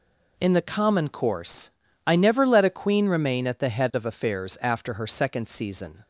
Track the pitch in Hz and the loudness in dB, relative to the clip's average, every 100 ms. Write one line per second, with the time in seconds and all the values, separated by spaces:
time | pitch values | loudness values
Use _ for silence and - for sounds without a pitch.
0 | _ _ _ _ 185 180 - - 214 196 | _ _ _ _ 2 2 0 -2 2 2
1 | 151 - 123 92 85 - - _ _ _ | -2 -2 -2 -2 -8 -14 -18 _ _ _
2 | - 175 202 233 262 226 190 - 202 208 | 2 4 4 4 4 6 4 0 0 2
3 | 202 170 143 127 127 123 135 110 131 120 | 2 2 0 0 -2 -2 -2 0 -2 -2
4 | 113 - 117 98 92 - 123 117 - 107 | -6 -4 -4 -2 -6 -6 -2 -2 -4 -8
5 | 110 - 139 123 110 - 104 95 85 - | -8 -4 -4 -2 -8 -6 -8 -6 -12 -14